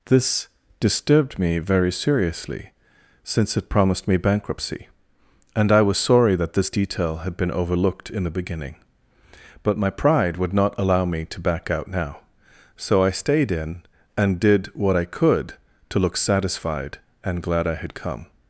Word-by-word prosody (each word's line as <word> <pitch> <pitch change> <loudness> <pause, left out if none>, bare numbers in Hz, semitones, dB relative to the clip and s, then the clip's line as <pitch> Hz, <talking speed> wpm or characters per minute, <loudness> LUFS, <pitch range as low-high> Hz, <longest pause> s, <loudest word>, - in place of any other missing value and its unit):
This 130 -1 +3 0.3
disturbed 150 -1 +3
me 85 -2 0
very 90 +2 +2
seriously, 90 - -2 0.5
since - - 0
it - - -3
promised 95 -2 +2
me 95 -3 +4
bankruptcy, 100 +3 -2 0.7
and 105 -1 +3
I 105 0 +8
was 100 -1 +2
sorry 120 -6 +5
that 85 -2 -3
this 95 - 0
detail 95 -6 -2
had 85 +2 -7
been 90 -1 -1
overlooked 90 +1 -1
in 105 -4 -4
the 85 - -3
beginning. 80 -5 -7 0.8
But 105 -1 0
my 100 -2 0
pride 95 - +2
would 90 0 -2
not 100 0 +2
allow 95 -2 +2
me 80 -2 -3
to 90 - -11
back 85 0 -2
out 80 -2 -2
now, 85 -7 -6 0.6
so 95 - +2
I 95 - +3
stayed 135 +7 +1
in, 80 +1 -5 0.3
and 95 -4 +2
did 105 -2 +4
what 95 -3 0
I 85 -1 +1
could 85 - +1 0.3
to - - 0
look - - 0
satisfied 85 -8 -1 0.2
and 90 -2 -4
glad 85 -1 0
I 80 -1 -1
had - - -10
come. - - -8
95 Hz, 165 wpm, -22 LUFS, 85-100 Hz, 0.8 s, I